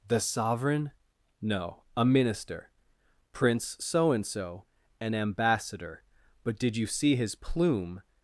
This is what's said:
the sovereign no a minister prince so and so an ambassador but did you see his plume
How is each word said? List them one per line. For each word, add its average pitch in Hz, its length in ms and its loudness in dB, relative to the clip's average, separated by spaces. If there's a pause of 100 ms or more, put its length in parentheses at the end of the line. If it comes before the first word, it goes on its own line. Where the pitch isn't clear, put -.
the 117 120 2
sovereign 135 720 -2 (500)
no 95 400 -4 (120)
a 120 80 2
minister 123 680 2 (640)
prince - 460 0
so 165 320 2
and 110 140 0
so 87 400 -8 (340)
an 113 140 -2
ambassador 107 920 0 (400)
but 113 140 -4
did 120 180 0
you 113 120 0
see 143 280 2
his 117 200 -2
plume 98 680 -2 (200)